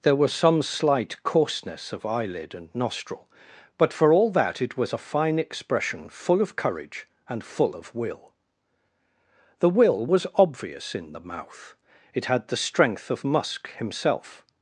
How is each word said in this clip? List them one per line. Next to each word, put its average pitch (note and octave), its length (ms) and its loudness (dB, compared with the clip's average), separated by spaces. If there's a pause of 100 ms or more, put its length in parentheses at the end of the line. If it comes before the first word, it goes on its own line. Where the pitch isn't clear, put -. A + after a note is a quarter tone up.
There C#3+ 120 4
was C#3 180 2
some E3 300 4
slight C#3 580 0
coarseness - 720 -2
of G#2 140 -8
eyelid F#2+ 480 -6
and E2+ 180 -14
nostril; - 540 -6 (500)
but - 160 4
for D#3 180 6
all G3+ 200 6
that B2 280 0
it B2 160 -4
was A#2+ 180 -2
a - 140 -8
fine D#3 300 0
expression, - 720 -4
full - 320 0
of G3 140 -2
courage - 500 -6 (240)
and A2+ 140 -6
full - 320 0
of - 180 -14
will. A2+ 400 -8 (1200)
The F3 100 4
will F3 380 4
was F3+ 320 2
obvious A2+ 580 0
in D#2+ 200 -8
the E2+ 60 -12
mouth. F2 540 -14 (400)
It C3 120 -4
had B2+ 240 -2
the - 60 -2
strength - 540 0
of A#2+ 140 -4
Musk - 480 -4
himself. - 760 -4 (160)